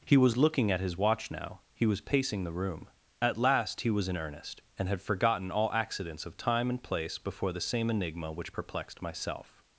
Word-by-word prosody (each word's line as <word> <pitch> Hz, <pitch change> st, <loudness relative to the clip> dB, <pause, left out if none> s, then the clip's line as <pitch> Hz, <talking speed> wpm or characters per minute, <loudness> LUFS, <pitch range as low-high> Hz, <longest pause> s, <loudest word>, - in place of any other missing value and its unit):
He 140 Hz, -, +8 dB
was 130 Hz, -3 st, +6 dB
looking 135 Hz, -7 st, +5 dB
at 90 Hz, -, +2 dB
his 90 Hz, -2 st, -3 dB
watch 105 Hz, +3 st, +2 dB
now; -, -, -8 dB
he 115 Hz, -, +1 dB
was 105 Hz, -2 st, +2 dB
pacing 130 Hz, -5 st, +1 dB
the 85 Hz, -, -4 dB
room. 90 Hz, -1 st, -4 dB, 0.3 s
At -, -, +3 dB
last, -, -, +3 dB
he -, -, +1 dB
was 100 Hz, -3 st, +1 dB
in 90 Hz, -, -1 dB
earnest, 75 Hz, -3 st, -8 dB, 0.2 s
and 95 Hz, -1 st, -2 dB
had 100 Hz, -3 st, -1 dB
forgotten 100 Hz, -1 st, +1 dB
all 110 Hz, +2 st, +2 dB
accidents 90 Hz, -8 st, -2 dB
of -, -, -11 dB
time 120 Hz, +1 st, +1 dB
and 125 Hz, 0 st, -2 dB
place 80 Hz, -8 st, -3 dB
before 95 Hz, -2 st, -3 dB
the 90 Hz, -, -6 dB
same 115 Hz, +3 st, +1 dB
enigma 85 Hz, -7 st, -2 dB
which 85 Hz, +2 st, -8 dB
perplexed -, -, -7 dB
myself. -, -, -6 dB
100 Hz, 210 wpm, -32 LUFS, 90-115 Hz, 0.3 s, He